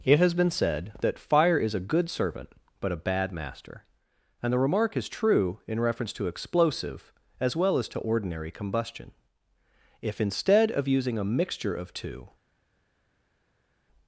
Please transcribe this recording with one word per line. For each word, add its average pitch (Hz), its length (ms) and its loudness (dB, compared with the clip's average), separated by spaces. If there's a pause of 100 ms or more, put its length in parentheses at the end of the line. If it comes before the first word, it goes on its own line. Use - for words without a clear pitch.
It 139 140 6
has 175 160 4
been 175 160 2
said 87 520 -2
that 110 180 0
fire 165 400 4
is 107 160 0
a 101 40 0
good 156 300 0
servant 73 400 -4 (300)
but 98 120 -2
a 85 140 -6
bad 95 260 0
master, - 520 -10 (580)
and 120 100 -2
the 123 60 2
remark 175 400 0
is 117 100 -4
true 107 600 2
in 110 120 -2
reference 117 340 -2
to 101 140 -4
explosive - 880 -2 (260)
as 127 160 0
well 175 220 2
as 120 120 0
to - 100 -6
ordinary 90 500 -2
combustion. 104 640 -6 (880)
If 110 180 -4
instead 196 520 4
of 135 160 -2
using 131 320 0
a 101 60 -2
mixture 110 500 -2
of 90 180 -8
two 64 360 -10 (1800)